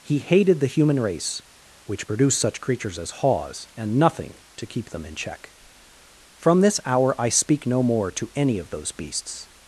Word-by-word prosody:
He 145 - -1
hated 180 +5 +4
the 140 - +1
human 150 +1 +2
race, 110 - -3 0.4
which - - -7
produced 135 +5 +2
such 115 -4 -1
creatures 115 -7 -4
as 85 -1 -9
Hawes - - -1
and 110 +1 -4
nothing 160 +2 +2 0.2
to - - -11
keep - - -9
them 80 -2 -11
in 80 0 -15
check. - - -9 0.9
"From 170 +2 +4
this 205 +1 +5
hour 130 +1 +2
I 120 - 0
speak 145 +4 +3
no 125 +1 +1
more 115 -5 +1
to 115 - -6
any 135 -7 0
of 85 - -11
those 75 - -7
beasts!" - - -8
130 Hz, 185 wpm, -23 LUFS, 110-150 Hz, 0.9 s, this